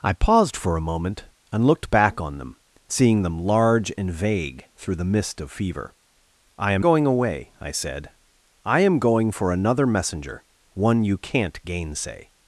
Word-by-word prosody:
I - - +1
paused 220 -3 +3
for 85 -3 -2
a 80 - -3
moment, 80 +5 -5 0.3
and 110 +3 +1
looked 155 +3 +2
back 105 -2 +4
on 75 -4 -7
them, 65 -2 -14 0.3
seeing 115 -5 +4
them 85 -2 -4
large 110 +1 +3
and 95 -2 -4
vague 85 -7 -4
through 95 - -6
the 90 +1 -5
mist 100 0 -1
of - - -11
fever. 95 -4 -7 0.6
"I 100 0 0
am 95 - +1
going 160 -3 +4
away," 125 -3 0
I - - -9
said. - - -5 0.6
"I 170 - +3
am 190 -5 +4
going 115 -2 +2
for 95 -2 -2
another 115 +10 +1
messenger, 90 - -3 0.3
one 115 +3 +2
you 100 -2 0
can't - - -3
gainsay." 85 -4 -7
100 Hz, 175 wpm, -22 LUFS, 90-115 Hz, 0.6 s, back